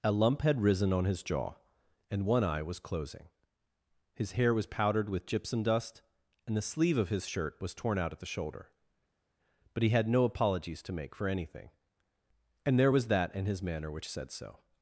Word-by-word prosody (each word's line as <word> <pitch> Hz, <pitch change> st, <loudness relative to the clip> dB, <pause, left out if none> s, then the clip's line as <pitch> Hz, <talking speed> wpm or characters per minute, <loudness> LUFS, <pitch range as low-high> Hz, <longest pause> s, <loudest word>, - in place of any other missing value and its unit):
A 105 Hz, -, +4 dB
lump 110 Hz, +6 st, +4 dB
had 145 Hz, -7 st, +3 dB
risen 100 Hz, -1 st, +4 dB
on 90 Hz, 0 st, +2 dB
his 95 Hz, -3 st, 0 dB
jaw -, -, -3 dB, 0.6 s
and 100 Hz, -1 st, -2 dB
one 120 Hz, +3 st, +4 dB
eye 75 Hz, -5 st, -1 dB
was 90 Hz, +3 st, -7 dB
closing, 80 Hz, -6 st, -7 dB, 0.9 s
his 100 Hz, -3 st, -4 dB
hair 120 Hz, +3 st, +4 dB
was 110 Hz, -3 st, +1 dB
powdered 105 Hz, 0 st, +1 dB
with 90 Hz, -2 st, -4 dB
gypsum 115 Hz, +1 st, -2 dB
dust, 115 Hz, +1 st, 0 dB, 0.4 s
and 110 Hz, -, -2 dB
the -, -, +1 dB
sleeve 160 Hz, +10 st, +2 dB
of 110 Hz, -5 st, +2 dB
his 100 Hz, -3 st, -2 dB
shirt -, -, -3 dB
was -, -, -5 dB
torn -, -, -2 dB
out -, -, -1 dB
at -, -, -13 dB
the -, -, -12 dB
shoulder, -, -, -7 dB, 1.0 s
but 115 Hz, -, -3 dB
he 110 Hz, -, +6 dB
had 115 Hz, -2 st, +4 dB
no 125 Hz, +1 st, +5 dB
apologies 95 Hz, -8 st, -1 dB
to 95 Hz, -, -8 dB
make 75 Hz, -7 st, -8 dB
for 100 Hz, -, -3 dB
anything 90 Hz, -4 st, -6 dB, 1.0 s
and 130 Hz, -3 st, +5 dB
there 135 Hz, +1 st, +7 dB
was 130 Hz, -4 st, +3 dB
that 95 Hz, -4 st, +2 dB
in 95 Hz, 0 st, -3 dB
his 100 Hz, -2 st, -2 dB
manner 80 Hz, -4 st, -5 dB
which 80 Hz, +1 st, -8 dB
said -, -, -8 dB
so. -, -, -11 dB
105 Hz, 200 wpm, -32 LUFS, 90-115 Hz, 1.0 s, there